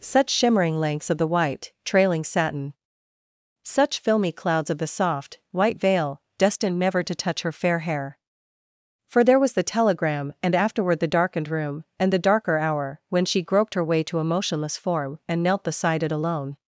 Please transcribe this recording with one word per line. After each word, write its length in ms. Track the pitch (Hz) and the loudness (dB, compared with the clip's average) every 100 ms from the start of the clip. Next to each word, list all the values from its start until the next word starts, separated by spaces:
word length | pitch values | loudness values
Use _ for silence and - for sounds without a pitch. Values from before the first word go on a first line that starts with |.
Such 280 | - 262 269 | 2 0 2
shimmering 480 | - 240 220 170 160 | 0 2 2 2 0
lengths 320 | 156 151 - | -2 -4 -4
of 80 | 156 | -2
the 80 | 160 | 0
white, 460 | 175 156 131 - _ | 0 0 -4 -14 _
trailing 380 | - 196 190 165 | 0 2 2 0
satin; 500 | 156 185 160 143 143 - _ _ _ _ _ _ _ _ | -2 -2 -2 -4 -8 -12 _ _ _ _ _ _ _ _
such 360 | - - 285 - | -4 0 0 0
filmy 320 | - 220 185 | 0 2 0
clouds 400 | - 185 160 156 | -2 -2 0 0
of 80 | 156 | -4
the 80 | 160 | -4
soft, 500 | - 185 143 - - _ | -2 -2 -2 -8 -20 _
white 280 | 180 214 - | 0 0 2
veil, 440 | 190 185 147 139 _ - | 0 2 0 -6 _ 0
destined 400 | 196 - 202 175 | 0 2 -2 0
never 240 | 185 180 | 0 0
to 100 | 175 | -4
touch 300 | 170 185 165 | -4 -4 -4
her 80 | 170 | -6
fair 280 | - 180 170 | -2 -2 0
hair! 380 | 160 147 139 - _ _ _ _ _ _ _ _ _ | -2 -6 -6 -12 _ _ _ _ _ _ _ _ _
For 160 | 240 | 4
there 160 | 240 262 | 6 6
was 140 | 269 | 4
the 160 | - 175 | 0 -2
telegram, 640 | 226 226 170 160 147 143 - | 2 2 2 -2 -2 -6 -4
and 140 | 180 | 0
afterward 460 | 175 214 - 180 165 | 2 0 0 0 0
the 140 | 160 | 2
darkened 340 | 170 180 170 151 | 2 0 -2 -4
room, 340 | 160 151 147 - _ | -4 -4 -6 -12 _
and 120 | 190 | 0
the 140 | 190 | 2
darker 320 | 190 220 - 156 | 2 2 2 0
hour, 420 | 156 147 139 143 _ | 0 -2 -4 -8 _
when 160 | 180 | 0
she 180 | 180 196 | 0 -2
groped 320 | 165 196 220 | 2 2 2
her 100 | 185 | -2
way 180 | 160 160 | 0 0
to 160 | 156 165 | 0 -2
a 40 | |
motionless 540 | 160 175 - 151 151 - | 0 -2 -2 -4 -4 -6
form, 420 | 185 165 139 156 - | -4 -4 -4 -10 -4
and 160 | 170 | -2
knelt 220 | 175 190 | 0 0
beside 360 | - 156 170 160 | -4 -2 -2 0
it 120 | 156 | -2
alone. 420 | 156 160 165 139 143 _ | -2 -2 -4 -6 -12 _